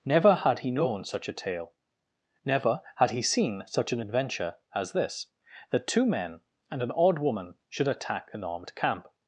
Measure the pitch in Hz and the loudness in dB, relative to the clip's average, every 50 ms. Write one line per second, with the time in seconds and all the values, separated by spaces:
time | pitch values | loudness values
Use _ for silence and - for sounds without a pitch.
0 | _ 131 143 165 160 208 185 160 - 143 123 - - 131 123 135 - 127 110 98 | _ 4 4 8 8 8 6 8 4 2 2 2 -2 -2 0 0 0 0 0 -4
1 | 90 - - 98 - - 90 - - 98 90 85 85 85 _ _ _ _ _ _ | -6 -6 -8 -6 -6 -6 -10 -6 -6 -4 -4 -4 -6 -10 _ _ _ _ _ _
2 | _ _ _ _ _ _ _ _ _ 139 135 135 - 117 120 - - - - - | _ _ _ _ _ _ _ _ _ 0 0 2 2 2 0 0 -6 -16 2 2
3 | 127 123 - 127 113 - - 247 208 127 101 95 95 - - 143 117 - 131 117 | 2 4 4 -2 -2 0 0 0 0 0 -2 -6 -10 -4 -2 -2 0 0 -2 -4
4 | 113 101 107 127 135 127 - - 90 85 - _ _ _ - 101 98 90 - 117 | -4 -2 -2 -2 -2 -2 -4 -6 -6 -6 -6 _ _ _ -6 -6 -6 -2 -2 -2
5 | - - - - - _ _ _ _ _ - - - _ - 123 - - - 226 | -2 -2 -6 -12 -14 _ _ _ _ _ -20 -20 -8 _ -2 -2 -2 0 0 2
6 | 262 240 165 107 90 85 82 82 _ _ _ _ _ _ 160 135 123 120 - 175 | 2 2 0 -2 -4 -6 -8 -14 _ _ _ _ _ _ -6 -4 -4 -4 2 4
7 | 165 190 180 147 147 147 113 101 90 87 90 _ _ _ - - 139 139 123 - | 4 4 4 2 0 -2 -2 -2 -6 -10 -16 _ _ _ -4 -2 0 0 0 -4
8 | - - 107 101 - - - 110 95 85 85 85 87 - _ - - 139 110 90 | -4 -6 -6 -6 -6 -10 -10 -8 -6 -6 -8 -8 -10 -14 _ -4 -2 -2 -2 -4
9 | - - _ _ _ | -10 -20 _ _ _